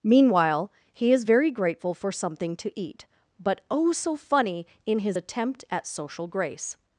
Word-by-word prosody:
Meanwhile 195 - +6 0.2
he 240 0 +2
is 260 -2 +5
very 240 +8 +5
grateful 180 - -2
for 195 +3 -4
something 170 -2 -4
to 210 - -6
eat, 175 - -10 0.3
but 190 +1 -1
oh, 330 +4 +3
so 330 -1 -1
funny 215 - 0 0.2
in 220 0 +1
his 200 -3 -1
attempt 235 - -4
at 180 -1 -4
social 155 +2 -8
grace! 175 -3 -5
200 Hz, 165 wpm, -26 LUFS, 175-250 Hz, 0.3 s, Meanwhile